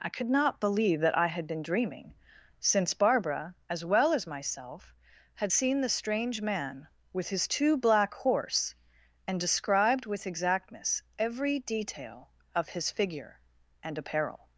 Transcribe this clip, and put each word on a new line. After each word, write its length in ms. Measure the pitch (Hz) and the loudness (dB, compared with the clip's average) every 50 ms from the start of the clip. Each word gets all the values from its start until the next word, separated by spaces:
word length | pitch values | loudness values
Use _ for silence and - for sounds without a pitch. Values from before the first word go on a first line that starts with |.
| - | -6
I 60 | 170 | -8
could 200 | - - 247 226 | -4 -4 0 2
not 280 | 262 285 294 285 - - | 2 4 4 2 0 0
believe 420 | - 202 202 208 226 202 165 151 | 0 2 2 4 4 4 4 4
that 140 | 156 160 - | 2 2 4
I 120 | 156 170 | 4 2
had 180 | 170 160 170 160 | 2 0 -4 -6
been 160 | 151 160 160 | -4 -6 -6
dreaming, 540 | 151 147 170 220 247 190 - - - - - - - - - - - _ _ _ | -2 -2 0 0 0 -2 -4 -10 -14 -18 -20 -20 -20 -20 -20 -20 -20 _ _ _
since 360 | - - - 202 180 - - | 0 2 2 2 2 0 2
Barbara 580 | _ 202 214 262 - 175 156 143 143 151 175 180 _ _ _ | _ 4 6 6 4 2 0 -4 -4 -6 -8 -14 _ _ _
as 160 | 175 160 170 | -8 -6 0
well 280 | 170 196 220 277 320 330 | 2 4 6 6 4 2
as 120 | 240 - | 0 0
myself 720 | 170 147 139 143 - - 139 127 123 143 185 - - - _ _ _ - - _ _ _ | -4 -8 -6 -6 -6 -8 -8 -10 -12 -12 -14 -16 -20 -20 _ _ _ -20 -20 _ _ _
had 180 | - 208 190 | -4 -2 0
seen 300 | - - 262 254 269 277 | 0 2 2 2 2 2
the 80 | 269 233 | 0 0
strange 520 | - - - 214 214 214 233 247 233 214 | -2 -2 -2 -2 -2 0 -2 -2 -4 -4
man 460 | 214 214 208 170 143 135 131 135 156 - _ _ _ _ | -2 -2 -2 -2 -2 -4 -6 -10 -16 -18 _ _ _ _
with 160 | - 185 175 - | -6 -6 -4 -2
his 180 | 196 180 - - | -2 -4 -2 -2
two 260 | - - 285 302 311 | 0 2 2 2 2
black 360 | 262 240 226 220 214 202 - - | 4 4 4 6 6 4 2 -2
horse, 640 | - - 262 220 151 - - - - - - - _ _ _ _ _ _ _ _ _ _ | -2 0 2 2 2 0 -2 -4 -4 -4 -4 -10 _ _ _ _ _ _ _ _ _ _
and 140 | - 190 180 | -4 -4 -2
described 640 | 175 170 - - - - 196 196 208 220 262 262 - | 0 -2 -2 -2 2 2 4 4 6 4 2 2 -2
with 200 | 220 208 196 - | -6 -6 -4 -4
exactness 760 | 190 170 156 175 180 185 190 - - - 107 - - - - _ _ _ - | -8 -6 -2 0 0 0 0 -2 -10 -20 -8 -4 -4 -4 -4 _ _ _ -2
every 400 | 220 233 233 247 277 285 285 277 | -2 -2 -2 -2 -2 0 -2 -2
detail 680 | 254 - 220 220 208 - - 156 131 113 113 123 139 _ _ _ _ _ _ | -2 -4 -4 -4 -4 -6 -8 -12 -12 -12 -12 -16 -18 _ _ _ _ _ _
of 140 | 175 160 - | -4 -4 -2
his 220 | - 180 156 - | -6 -6 -6 -4
figure 500 | - - 202 185 165 143 117 - - _ _ _ _ _ _ _ _ _ - | 0 0 -2 -2 -2 -10 -12 -14 -20 _ _ _ _ _ _ _ _ _ -10
and 140 | 160 151 | -8 -8
apparel. 500 | 151 147 - - 156 151 120 - - - _ _ | -6 -6 -2 -2 0 0 -2 -4 -10 -18 _ _